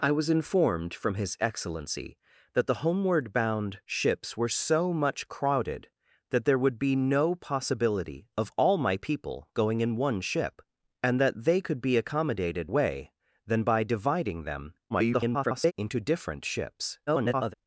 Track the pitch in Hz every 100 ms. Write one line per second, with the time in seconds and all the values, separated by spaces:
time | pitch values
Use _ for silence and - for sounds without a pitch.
0 | 139 147 156 160 151 190 143 82 85 -
1 | 110 98 98 - 117 - 90 80 71 -
2 | 67 - _ _ _ 127 120 123 156 185
3 | 190 170 117 120 113 107 104 95 - -
4 | 135 90 - - 117 - - 160 180 165
5 | 143 - - - 139 139 95 69 - _
6 | _ _ _ 123 117 135 131 113 139 135
7 | 131 139 165 175 - 139 - 117 117 104
8 | 80 67 _ - 107 - 156 196 110 98
9 | - 147 71 65 - - 107 113 117 113
10 | 139 104 - - 80 - _ _ _ _
11 | 127 127 135 - 120 180 175 135 131 120
12 | - 147 156 101 87 82 78 131 113 69
13 | 73 _ _ _ - 110 110 110 107 113
14 | 120 175 127 82 76 71 76 - _ 101
15 | 113 123 117 127 131 127 165 - 104 123
16 | 107 170 - 73 - - 73 _ - -
17 | - 147 113 135 117 -